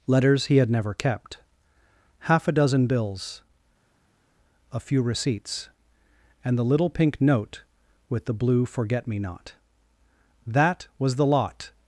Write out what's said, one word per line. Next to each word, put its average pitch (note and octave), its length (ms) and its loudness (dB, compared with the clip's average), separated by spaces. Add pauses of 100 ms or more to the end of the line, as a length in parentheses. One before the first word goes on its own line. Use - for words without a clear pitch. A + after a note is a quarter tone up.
Letters C3 400 2
he C#3+ 100 4
had B2+ 120 4
never G#2+ 260 -2
kept. - 420 -6 (840)
Half D#3+ 260 2
a E3+ 40 0
dozen C#3 360 2
bills, G#2+ 560 -4 (1300)
a A#2 80 -6
few C3+ 220 -2
receipts, - 640 -6 (760)
and B2 160 -2
the A#2+ 60 -2
little D3 240 2
pink D#3 320 0
note C3 440 0 (440)
with A#2 160 -4
the B2 100 -4
blue B2 300 0
forget A#2+ 420 -6
me G#2+ 120 -6
not. F#2 360 -10 (920)
That D3 420 0 (100)
was C3 180 -2
the C#3+ 100 0
lot! C3+ 460 -2 (160)